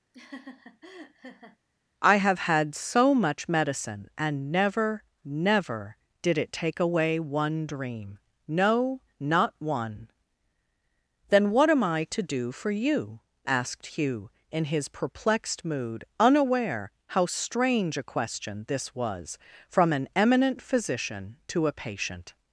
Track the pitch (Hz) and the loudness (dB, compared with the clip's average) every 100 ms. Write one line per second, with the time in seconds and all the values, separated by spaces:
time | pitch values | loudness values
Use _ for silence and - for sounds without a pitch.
0 | _ 254 - 262 269 - 233 _ 349 381 | _ -20 -18 -18 -16 -20 -20 _ -20 -20
1 | 285 _ 254 196 220 _ _ _ _ _ | -20 _ -20 -20 -20 _ _ _ _ _
2 | 175 202 196 185 - 156 151 - - 240 | 4 6 4 0 2 2 2 -4 0 4
3 | 269 269 165 147 - 156 147 135 - 104 | 6 4 2 -2 0 0 0 -2 -6 -8
4 | 98 - 151 143 139 175 202 208 220 214 | -10 -4 -4 -2 -2 0 0 0 -2 -4
5 | _ _ 143 147 185 214 170 113 104 - | _ _ -8 -2 2 2 0 -8 -10 -16
6 | _ _ 175 156 123 - 165 - 175 175 | _ _ 0 0 -2 -4 -4 0 0 2
7 | 160 160 156 143 151 160 156 143 127 117 | 2 0 -2 -2 -2 -2 -4 -6 -6 -8
8 | 101 101 _ _ - 160 196 233 254 262 | -12 -16 _ _ -4 2 2 2 -2 -6
9 | _ _ 139 165 214 _ 151 135 113 107 | _ _ 0 2 2 _ -4 -2 -4 -8
10 | 113 _ _ _ _ _ _ _ _ _ | -16 _ _ _ _ _ _ _ _ _
11 | _ _ _ 202 208 220 311 294 190 160 | _ _ _ 4 4 4 4 4 2 0
12 | 165 - 185 135 120 131 208 208 262 285 | -2 -6 -2 -2 -4 -6 -4 -2 0 0
13 | 107 113 _ _ - 131 120 - - - | -4 -12 _ _ 0 0 0 -10 -12 -2
14 | 143 117 101 _ _ 160 151 156 - - | -2 -2 -10 _ _ -4 -2 -2 -4 -6
15 | 156 - 220 220 - - 165 143 120 113 | -8 -2 0 0 -2 -8 -4 -4 -4 -8
16 | - - 233 294 262 247 214 113 101 _ | -12 4 6 6 4 0 -2 -4 -6 _
17 | _ 196 180 - - 233 254 240 175 143 | _ 0 0 -2 -6 -2 2 2 0 -4
18 | - 143 113 - - 104 110 139 - 123 | -4 -4 -4 -6 -10 -10 -4 -4 -4 -4
19 | 117 92 80 - - - _ - 170 143 | -4 -4 -10 -16 -20 -20 _ 4 4 2
20 | 135 180 220 254 269 262 - 254 - 123 | 0 2 4 6 2 -2 -2 -2 -2 -4
21 | - 104 95 117 - 175 156 - 123 101 | -6 -8 -12 -14 -4 0 0 -2 -12 -8
22 | - 90 - _ _ | -8 -8 -14 _ _